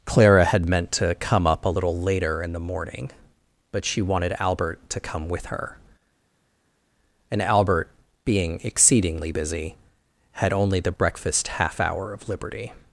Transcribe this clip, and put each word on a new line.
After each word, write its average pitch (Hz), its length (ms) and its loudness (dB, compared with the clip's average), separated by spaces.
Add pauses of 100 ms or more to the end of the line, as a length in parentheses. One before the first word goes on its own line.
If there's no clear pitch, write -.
Clara 101 400 8
had 90 200 2
meant 87 280 0
to 87 220 0
come 95 320 2
up 80 180 0
a 92 80 0
little 87 300 -2
later 87 420 -2
in 87 100 -8
the 85 60 -8
morning, 90 520 -8 (600)
but 101 140 -6
she - 160 -2
wanted 90 380 0
Albert 92 520 -4
to 98 100 -6
come 80 280 -8
with 87 180 -6
her, - 320 -10 (1500)
and 104 100 -2
Albert, 98 480 2 (360)
being 90 380 0
exceedingly 82 680 2
busy, 80 460 -6 (580)
had 95 200 0
only 98 260 2
the 90 120 0
breakfast - 600 -2
half - 320 -2
hour 92 320 -2
of - 160 -12
liberty. 107 440 -8 (200)